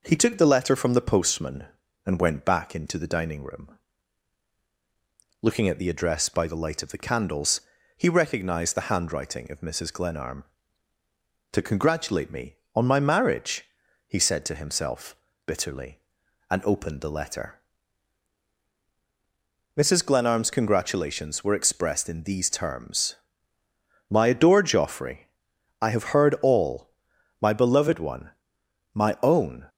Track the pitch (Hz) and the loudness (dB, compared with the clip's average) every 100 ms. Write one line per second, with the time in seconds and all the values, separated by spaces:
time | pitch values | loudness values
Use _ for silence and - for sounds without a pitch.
0 | - - 240 220 156 131 - 131 127 123 | 0 4 4 6 6 6 4 0 2 0
1 | - 98 82 - 69 67 - _ _ _ | 2 2 2 -2 -6 -10 -16 _ _ _
2 | - 87 87 73 - 87 - 87 76 87 | -4 2 2 2 0 0 -2 -10 -8 -8
3 | 80 85 82 73 67 - 69 _ _ _ | -4 -4 -4 -8 -12 -14 -18 _ _ _
4 | _ _ _ _ _ _ _ _ _ _ | _ _ _ _ _ _ _ _ _ _
5 | _ _ _ _ 113 - 98 - 90 80 | _ _ _ _ 0 2 0 0 -4 -2
6 | 87 76 - - 82 80 80 76 - - | -2 0 -2 -2 -4 -4 -6 -6 -10 -12
7 | - 120 95 73 73 - _ _ _ _ | -4 -2 -2 -4 -2 -4 _ _ _ _
8 | 180 170 151 120 92 85 85 - - 95 | 2 2 0 -2 -2 -2 -2 -4 -2 -2
9 | 82 78 67 65 58 76 82 78 80 - | -2 -6 -8 -10 -12 -10 -8 -8 -8 -6
10 | 87 80 64 67 - _ _ _ _ _ | -6 -4 -8 -12 -16 _ _ _ _ _
11 | _ _ _ _ _ - - 101 147 160 | _ _ _ _ _ -4 0 2 2 0
12 | - 87 69 67 65 _ _ 113 123 139 | -2 -4 -4 -10 -12 _ _ 0 2 2
13 | 143 175 254 62 - - _ _ _ _ | 2 2 0 -2 -4 -10 _ _ _ _
14 | _ 95 - 78 - 73 73 - 71 62 | _ -2 0 -2 -6 -8 -6 -6 -4 -6
15 | - - _ _ - 78 - 67 64 73 | -12 -20 _ _ -8 -6 -6 -8 -14 -18
16 | _ _ _ _ _ 95 104 98 85 71 | _ _ _ _ _ -2 0 -2 -2 -8
17 | 76 76 73 - - - _ _ _ _ | -8 -6 -8 -10 -12 -16 _ _ _ _
18 | _ _ _ _ _ _ _ _ _ _ | _ _ _ _ _ _ _ _ _ _
19 | _ _ _ _ _ _ _ - 143 180 | _ _ _ _ _ _ _ 0 2 2
20 | - 131 120 117 113 - 107 98 - 95 | 4 2 4 2 0 -2 2 2 2 -4
21 | 76 - 76 - 101 101 - - 80 73 | -4 -6 -8 -4 -2 0 0 0 -2 -2
22 | - 82 80 95 90 - 82 64 60 - | -6 -8 -6 -4 -4 -4 -6 -8 -8 -4
23 | - - _ _ _ _ _ _ _ _ | -4 -8 _ _ _ _ _ _ _ _
24 | _ 107 117 127 165 196 175 98 71 - | _ 4 4 6 6 6 4 2 0 -4
25 | 64 65 _ _ _ _ _ _ 110 110 | -10 -12 _ _ _ _ _ _ -2 -2
26 | - 147 147 - 135 120 76 64 _ _ | 0 4 4 4 4 4 2 -4 _ _
27 | _ _ _ _ 107 107 123 135 147 160 | _ _ _ _ 0 4 4 4 2 0
28 | 78 64 76 _ _ _ _ _ _ 107 | -4 -8 -14 _ _ _ _ _ _ 0
29 | 107 - 135 165 82 62 71 | 0 2 4 4 0 -8 -18